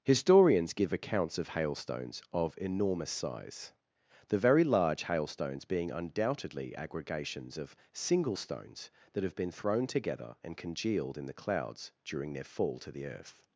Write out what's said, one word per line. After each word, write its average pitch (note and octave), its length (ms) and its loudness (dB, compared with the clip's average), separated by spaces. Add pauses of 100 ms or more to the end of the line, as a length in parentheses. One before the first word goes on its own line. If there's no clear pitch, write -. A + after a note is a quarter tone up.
Historians C3+ 680 8
give F#2+ 180 2
accounts F2+ 460 -2
of E2+ 120 -4
hailstones C2+ 720 -4 (100)
of E2 240 0
enormous F#2+ 540 0
size; A1 600 -8 (580)
the G#2 80 2
very B2+ 260 8
large F#2+ 400 4
hailstones D2 600 -2
being F2 280 -2
undoubtedly E2 880 -4
aggregations D2 800 -8
of D2 180 -10 (160)
single D#3 460 0
stones - 540 -10 (220)
that G2 120 -2
have F2+ 100 -4
been F2+ 160 -2
thrown G#2+ 380 -2
together C2 560 -4
and E2 160 -10
congealed E2+ 580 -2
in C#2+ 80 -8
the C2+ 160 -12
clouds C2+ 520 -4 (120)
during D2 300 -6
their C2+ 160 -8
fall C#2+ 260 -2
to - 160 -12
the C#2 140 -8
earth. A#1+ 360 -14 (120)